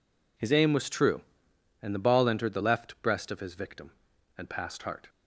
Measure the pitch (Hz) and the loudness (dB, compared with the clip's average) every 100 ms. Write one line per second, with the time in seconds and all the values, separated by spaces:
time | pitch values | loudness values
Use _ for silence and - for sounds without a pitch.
0 | _ _ _ _ 110 147 156 143 - - | _ _ _ _ 0 4 4 2 -2 2
1 | 135 69 - _ _ _ _ _ 107 101 | 2 2 -10 _ _ _ _ _ -6 0
2 | 113 127 120 110 113 98 104 117 - - | 4 4 4 0 -2 0 0 0 -2 -4
3 | 120 101 - 98 95 85 98 - 73 _ | -2 -2 -4 -8 -10 -10 -12 -12 -18 _
4 | _ _ _ - 92 - 87 - 101 78 | _ _ _ -16 -10 -8 -8 -8 -10 -10
5 | - _ | -16 _